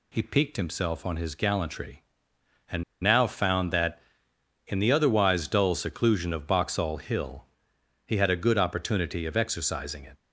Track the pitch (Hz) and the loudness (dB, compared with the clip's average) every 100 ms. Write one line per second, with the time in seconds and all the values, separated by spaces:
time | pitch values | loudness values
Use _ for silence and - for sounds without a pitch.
0 | _ - - 139 151 - 85 - 87 82 | _ -4 0 0 0 -2 -4 -2 -4 -2
1 | 92 82 82 78 104 101 82 - 73 71 | -4 -4 -4 0 0 0 -2 -6 -12 -12
2 | _ _ _ _ _ _ _ 87 85 _ | _ _ _ _ _ _ _ -6 -6 _
3 | 98 120 117 - 98 92 90 87 85 - | 2 4 2 0 0 2 0 0 0 -4
4 | _ _ _ _ _ _ - 98 107 147 | _ _ _ _ _ _ -6 0 2 4
5 | 151 107 98 90 82 104 95 87 92 - | 4 4 4 2 2 2 2 0 -4 0
6 | 117 101 87 82 73 95 - - 80 78 | 2 2 0 -4 0 0 0 -2 -2 -4
7 | - 110 69 65 _ _ _ _ _ _ | -6 -6 -6 -10 _ _ _ _ _ _
8 | _ 104 98 87 107 110 87 87 - 104 | _ 0 2 2 2 2 2 -2 -2 -2
9 | 80 85 80 113 110 - - 73 69 71 | 0 -2 -2 -2 -2 -4 -4 -4 -6 -12
10 | 71 - _ | -14 -20 _